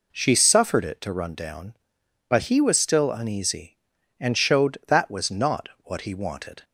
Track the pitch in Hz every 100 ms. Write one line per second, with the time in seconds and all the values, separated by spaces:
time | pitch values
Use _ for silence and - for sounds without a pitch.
0 | _ - - 117 - 214 226 120 82 -
1 | 104 90 85 80 82 78 95 - _ _
2 | _ _ _ 117 - 269 285 170 - 156
3 | 143 113 113 101 95 80 - _ _ _
4 | _ _ 123 120 - 139 139 - - 151
5 | - 98 - 98 139 110 - _ - 87
6 | 104 95 95 73 - - _